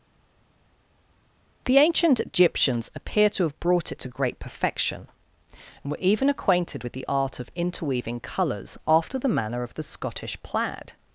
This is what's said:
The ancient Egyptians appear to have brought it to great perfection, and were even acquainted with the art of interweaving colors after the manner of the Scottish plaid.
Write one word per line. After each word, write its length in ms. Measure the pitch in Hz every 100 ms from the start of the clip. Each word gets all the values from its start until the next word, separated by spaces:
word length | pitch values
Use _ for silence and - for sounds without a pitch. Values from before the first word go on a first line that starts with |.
| _ _ _ _ _ _ _ _ _ _ _ _ _ _ _ _
The 120 | - 262
ancient 420 | 320 - 330 254
Egyptians 720 | - - 180 - - 120 -
appear 360 | - - - 208
to 140 | -
have 160 | 165 -
brought 320 | 175 180 -
it 60 | -
to 100 | 127
great 320 | - 131 -
perfection, 680 | - - 170 - - 90 95 _ _ _ _ - - -
and 100 | 143
were 60 | 147
even 280 | 185 214 269
acquainted 540 | - - 180 175 120
with 120 | 123
the 120 | 131 -
art 320 | 139 135 -
of 120 | 123
interweaving 680 | - 175 - 147 127 120 120
colors 580 | - - 170 104 - - -
after 320 | 160 170 254
the 100 | 262
manner 340 | 147 110 120
of 120 | 123
the 80 | -
Scottish 580 | 151 - 127 - - -
plaid. 520 | - 214 220 - - - _